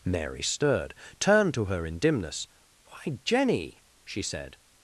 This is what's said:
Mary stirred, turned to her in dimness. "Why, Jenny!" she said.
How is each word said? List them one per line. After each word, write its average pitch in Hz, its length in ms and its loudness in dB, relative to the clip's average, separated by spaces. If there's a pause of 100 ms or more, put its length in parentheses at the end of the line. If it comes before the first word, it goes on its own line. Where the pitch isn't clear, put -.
Mary 78 380 -2
stirred, 110 520 0 (260)
turned 202 340 4
to 117 120 0
her 90 200 -2
in 82 140 -6
dimness. 113 480 0 (380)
"Why, - 380 -8
Jenny!" 220 580 0 (220)
she - 180 -6
said. 69 340 -8 (280)